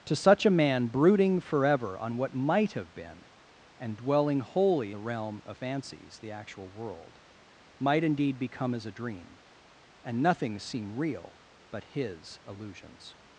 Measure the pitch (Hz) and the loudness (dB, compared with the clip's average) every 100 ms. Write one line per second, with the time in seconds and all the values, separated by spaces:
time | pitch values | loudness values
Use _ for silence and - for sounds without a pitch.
0 | - 151 196 196 214 175 147 127 120 123 | -4 4 6 8 6 6 4 2 0 6
1 | 165 208 190 185 - 147 139 143 110 95 | 6 6 4 2 0 2 4 2 0 -6
2 | 113 120 135 131 139 190 214 123 87 - | -6 -4 -4 0 2 2 2 -2 -10 -12
3 | 85 85 - - - - - - 117 104 | -14 -16 -20 -20 -20 -20 -20 -10 -10 -6
4 | 123 143 147 139 120 185 196 160 104 104 | 0 2 2 0 0 2 2 2 -2 -6
5 | 110 117 110 104 - 104 127 135 - - | -6 -6 -6 -8 -12 -10 -6 -6 -8 -16
6 | 80 - 110 104 110 - 92 101 117 82 | -20 -16 -12 -12 -14 -14 -14 -10 -10 -10
7 | - - - - - - - - 139 156 | -16 -20 -20 -20 -20 -20 -20 -2 2 4
8 | 165 147 143 127 127 - 127 120 107 101 | 2 2 0 0 -6 -4 -4 -4 -6 -10
9 | 120 95 80 - - - - - - - | -10 -10 -14 -20 -20 -20 -20 -20 -20 -16
10 | 131 117 165 175 127 101 - 127 104 113 | -6 2 2 2 -4 -6 -8 -8 -6 -4
11 | 160 98 - - - - - 107 - 147 | -4 -4 -10 -20 -20 -20 -12 -12 -8 -6
12 | 120 82 - - - 101 104 90 80 - | -6 -8 -16 -18 -16 -12 -12 -14 -20 -20
13 | - - - | -20 -20 -20